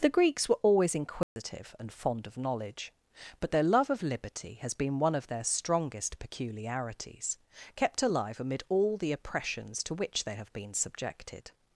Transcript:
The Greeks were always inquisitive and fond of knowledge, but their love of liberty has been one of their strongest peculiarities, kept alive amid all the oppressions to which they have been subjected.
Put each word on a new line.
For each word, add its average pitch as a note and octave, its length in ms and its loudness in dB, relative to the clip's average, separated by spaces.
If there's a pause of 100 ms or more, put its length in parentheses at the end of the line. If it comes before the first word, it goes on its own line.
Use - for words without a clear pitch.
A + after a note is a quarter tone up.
The D4+ 80 6
Greeks E4+ 400 4
were A3+ 140 6
always G3 320 6
inquisitive - 840 -6
and A2+ 120 -10
fond A#2 340 -2
of G#2+ 120 -12
knowledge, B2 540 -4 (480)
but - 120 -2
their D3+ 120 6
love A#3 280 6
of B3+ 100 -2
liberty A#2+ 540 -6
has A#2+ 180 -6
been C#3 260 0
one D#3+ 140 6
of C#3 140 -2
their A#2 160 -4
strongest D3+ 760 0
peculiarities, A#2 1200 -6 (380)
kept - 260 0
alive B2+ 380 0
amid C3 280 -4
all G#3 300 4
the E3+ 140 -2
oppressions A2+ 720 -6
to - 100 -4
which - 300 -2
they G#2+ 100 -8
have G#2 200 -12
been G2+ 200 -10
subjected. - 760 -8 (240)